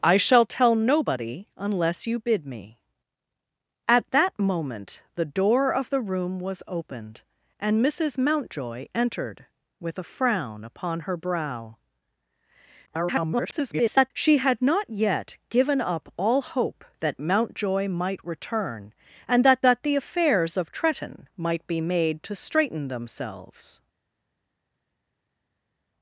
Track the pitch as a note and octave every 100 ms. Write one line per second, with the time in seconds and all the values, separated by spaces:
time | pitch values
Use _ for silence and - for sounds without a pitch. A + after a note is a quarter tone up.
0 | D#3 G3 - B3 A3+ - B3 A3+ A3+ D#4
1 | G#3+ B2+ A#2 C#3+ G3+ - G3+ G3 E3 E3+
2 | A3+ A#3 A#3+ G#3 C#3+ A#2 A2 A#2 _ _
3 | _ _ _ _ _ _ _ _ - A#3+
4 | - C4+ F#4 - G3 F3 C#3+ A2 G2 -
5 | _ - D#3 F#3+ G3 B3 C#4 - C4 C4+
6 | G#3 F#3 F3+ F#3 F#3 F#3+ - E3+ - B2+
7 | A2 A2 _ _ _ _ G#3 A3 C4 -
8 | D#4 - C4 D#4 - - A#2+ A#2 - -
9 | A#3+ - B2 G2 - _ _ _ E3+ E3+
10 | F3 - B3+ G3+ B2 G#2+ A2 - F3+ E3
11 | F3 F3 F3+ F3 D3+ A#2+ A2+ A2+ _ _
12 | _ _ _ _ _ _ - - _ E3
13 | F3 E3+ D#3+ A#3 E3 - C#4 - A#3+ -
14 | C4+ - - D4 B3+ B3 B3+ F4 G#4 G3+
15 | G#3+ C#3+ G2+ - _ A#3+ C4 C#4 - E3
16 | - - G3+ C4+ - - E3+ - - _
17 | D#3 - D#3 G3+ A3+ - G3+ F#3+ G3 F3
18 | F#3 G3 E3+ D#3+ - A3+ E3+ A2+ G#2 _
19 | _ - - B3 B3+ C4 B3+ B3 D4 C#4+
20 | - F4 E4 G3+ E3 F#3+ E3+ - D#4+ -
21 | - - - - E3+ E3+ - E3 D#3+ F3+
22 | D#3+ D#3 - G3+ - D#4 D4+ D#3 C#3 B2
23 | A#2 - A#2+ G2 F#2+ - - - _ _
24 | _ _ _ _ _ _ _ _ _ _
25 | _ _ _ _ _ _ _ _ _ _